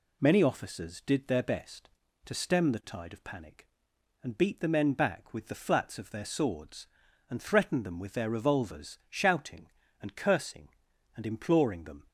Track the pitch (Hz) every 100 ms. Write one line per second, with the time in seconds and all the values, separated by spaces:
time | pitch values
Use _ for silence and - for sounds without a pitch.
0 | _ _ 135 202 143 - 98 - 85 85
1 | - 139 139 127 120 101 - - _ _
2 | _ _ - - - 180 165 110 - 98
3 | 85 - - 87 78 - _ _ _ _
4 | _ _ 127 110 190 - 160 156 147 131
5 | 135 87 - 117 - - - 156 - -
6 | - 107 104 - 143 78 76 - - _
7 | _ _ _ 120 - 208 - 143 98 87
8 | 98 - 110 113 131 143 104 76 71 -
9 | _ - 196 175 - - - _ _ _
10 | 104 - 202 175 - - 73 _ _ _
11 | _ - 110 107 - 165 131 87 80 71
12 | -